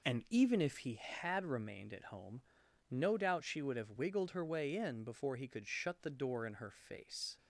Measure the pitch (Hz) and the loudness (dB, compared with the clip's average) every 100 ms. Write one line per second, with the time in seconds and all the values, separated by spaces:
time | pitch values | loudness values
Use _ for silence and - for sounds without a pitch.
0 | 139 120 - 233 254 226 147 - 131 110 | 4 2 2 6 6 6 4 2 -4 -4
1 | - - 175 190 180 123 107 98 104 98 | -6 -4 0 0 2 -2 -2 -8 -8 -10
2 | - 98 98 123 - - _ _ _ 127 | -8 -10 -10 -12 -14 -20 _ _ _ 2
3 | 180 214 190 175 - 156 139 120 107 107 | 2 4 2 2 0 -2 0 0 -2 -2
4 | 170 196 185 185 160 160 143 180 208 113 | 0 2 0 -2 0 0 0 0 -2 -2
5 | 110 113 139 123 131 - 101 - 175 175 | -6 -2 0 0 -4 -6 -4 -2 -2 -2
6 | 160 131 135 120 113 107 110 - - - | -6 -2 0 0 -2 -4 -10 -12 -12 -12
7 | - - - - | -8 -6 -6 -6